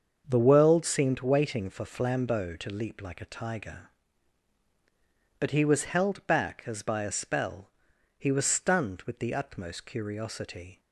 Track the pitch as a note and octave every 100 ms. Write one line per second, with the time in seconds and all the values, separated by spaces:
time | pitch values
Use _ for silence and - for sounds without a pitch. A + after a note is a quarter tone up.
0 | _ _ - B2 A#2+ C#3+ D#3 E3 - -
1 | C3+ B2+ B2+ C#3 D3+ A#2+ F#2+ - G#2+ -
2 | B2 B2+ A#2+ A2+ F2 E2 A#2 G2+ A2+ -
3 | G2 - - - A2+ A2+ - F2 - _
4 | _ _ _ _ _ _ _ _ _ _
5 | _ _ _ _ C#3+ D3 D3 D3 - F3
6 | G3+ F#3+ - D#3 F2+ - - G#2+ - G#2+
7 | G#2 - - D3 G#2+ F2+ G2+ _ _ _
8 | _ _ C#3 C3+ - - - F#3 A#2 F2
9 | - - A#2 C3 - - F2 - - A#2
10 | G#2 G#2 A2 - G2+ F#2 F2+ F#2+ _